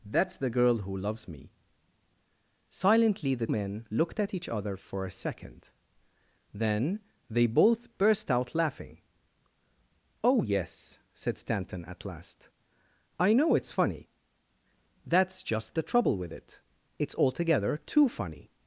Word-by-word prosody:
That's 180 Hz, -, 0 dB
the 130 Hz, -, -1 dB
girl 120 Hz, -1 st, +3 dB
who 95 Hz, -1 st, -6 dB
loves 105 Hz, +3 st, -5 dB
me!" 75 Hz, -5 st, -13 dB, 1.2 s
Silently 200 Hz, -9 st, +3 dB
the 115 Hz, -2 st, -3 dB
men 105 Hz, +1 st, -3 dB
looked 160 Hz, -, -1 dB
at 205 Hz, -1 st, -1 dB
each 180 Hz, -2 st, -4 dB
other 105 Hz, -3 st, -3 dB
for 95 Hz, 0 st, -6 dB
a 95 Hz, -, -7 dB
second. -, -, -4 dB, 0.8 s
Then 110 Hz, -, 0 dB, 0.3 s
they 120 Hz, +1 st, +4 dB
both 220 Hz, -, +3 dB
burst 210 Hz, -5 st, +3 dB
out 125 Hz, +3 st, 0 dB
laughing. 165 Hz, -4 st, -2 dB, 1.2 s
"Oh, 250 Hz, +1 st, +5 dB
yes," 100 Hz, -7 st, -2 dB, 0.2 s
said -, -, -2 dB
Stanton 90 Hz, -3 st, -4 dB
at 90 Hz, +1 st, -11 dB
last, 85 Hz, -4 st, -10 dB, 0.7 s
"I 195 Hz, +4 st, +5 dB
know 295 Hz, +7 st, +5 dB
it's -, -, +2 dB
funny. -, -, -1 dB, 1.0 s
That's 185 Hz, +1 st, +2 dB
just 110 Hz, 0 st, -1 dB
the 160 Hz, -, 0 dB
trouble 240 Hz, -, +2 dB
with 90 Hz, -2 st, -7 dB
it. -, -, -14 dB, 0.4 s
It's -, -, -2 dB
altogether 160 Hz, +1 st, +2 dB
too 295 Hz, -, +4 dB
funny." 80 Hz, -, -8 dB
125 Hz, 135 wpm, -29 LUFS, -, 1.2 s, Oh